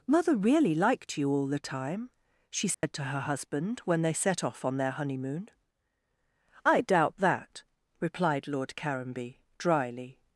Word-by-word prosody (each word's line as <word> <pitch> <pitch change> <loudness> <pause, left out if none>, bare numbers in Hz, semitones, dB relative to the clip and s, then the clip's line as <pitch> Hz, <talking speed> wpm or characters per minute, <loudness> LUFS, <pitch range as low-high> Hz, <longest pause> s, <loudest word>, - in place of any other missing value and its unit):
"Mother 330 +3 +5
really 235 - +5
liked 160 - +2
you 140 -2 +1
all 140 0 +1
the 145 +1 -1
time," 155 - -6 0.4
she 215 - -1
said 160 -4 -1
to 145 - -5
her 140 +1 -3
husband 145 - -3
when 170 -2 +2
they 160 -1 +2
set 185 +3 +1
off - - -4
on 130 +1 -1
their 135 -1 0
honeymoon. 140 - -5 1.2
"I - - +7
doubt - - +3
that," - - 0 0.4
replied 170 -4 0
Lord 135 -2 -4
Caranby, 125 -3 -6 0.2
dryly. 130 -6 -1
145 Hz, 150 wpm, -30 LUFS, 135-175 Hz, 1.2 s, I